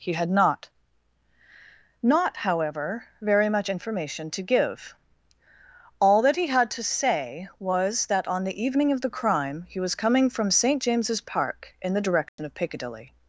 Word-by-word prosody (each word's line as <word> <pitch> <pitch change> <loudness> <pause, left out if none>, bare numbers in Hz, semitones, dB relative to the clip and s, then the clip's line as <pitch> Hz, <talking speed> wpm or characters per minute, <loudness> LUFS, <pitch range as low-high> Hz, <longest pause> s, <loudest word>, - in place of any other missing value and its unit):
He 175 - -4
had 170 +1 -2
not 195 0 +3 1.3
not, 295 +9 +3
however, 165 +2 -3 0.2
very 210 0 +3
much 205 -2 -1
information 175 -6 -5
to 190 - -4
give. 245 +7 -1 1.0
All 200 +2 +6
that 280 +5 +4
he 355 -2 0
had 250 -4 +3
to 230 - -5
say 195 - -1
was 190 +4 0
that 190 -3 0
on 185 +1 -2
the 190 +4 -5
evening 280 +2 +2
of 260 - -3
the 260 - -1
crime 170 - -2
he 185 - -7
was 185 -1 -1
coming 255 +4 +3
from 220 -5 -2
Saint 260 +8 +4
James's 235 -3 0
Park - - -5
in 185 +1 -2
the 205 -1 -1
direction 155 -3 -1
of 145 - -12
Piccadilly. 120 - -8
200 Hz, 165 wpm, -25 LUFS, 180-235 Hz, 1.3 s, All